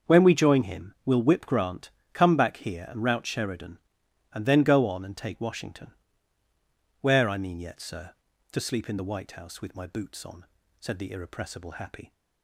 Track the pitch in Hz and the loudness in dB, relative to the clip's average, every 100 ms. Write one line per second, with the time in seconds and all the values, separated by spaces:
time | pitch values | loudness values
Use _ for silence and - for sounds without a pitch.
0 | - 170 185 156 151 139 98 90 90 _ | 6 8 8 6 6 4 2 -10 -14 _
1 | - 127 117 175 - 123 92 90 - _ | 0 2 4 2 0 -2 -2 -6 -18 _
2 | _ - 175 156 120 - 113 85 87 113 | _ 2 4 6 2 -2 -10 -10 -10 -4
3 | 120 120 - - 104 90 85 87 _ _ | -2 -2 -4 -6 -6 -8 -14 -18 _ _
4 | _ _ _ 110 110 147 143 139 113 92 | _ _ _ -4 4 4 6 4 2 -4
5 | 95 98 110 - 113 - 104 - - _ | -10 -10 -10 -8 -8 -8 -14 -16 -20 _
6 | _ _ _ _ _ _ _ _ _ _ | _ _ _ _ _ _ _ _ _ _
7 | 139 135 113 98 95 87 85 - - 82 | 2 4 2 -2 -6 -8 -12 -14 -14 -14
8 | 87 _ _ _ _ - - 120 - 101 | -14 _ _ _ _ -8 -4 -6 -4 -6
9 | 95 101 - - 85 - 98 95 90 113 | -6 -8 -10 -18 -18 -14 -14 -12 -10 -10
10 | 98 - 90 82 _ _ _ _ - 92 | -10 -14 -16 -18 _ _ _ _ -10 -8
11 | 95 98 87 - 98 - 85 - 98 - | -8 -10 -12 -10 -12 -12 -14 -14 -14 -16
12 | - _ _ _ | -20 _ _ _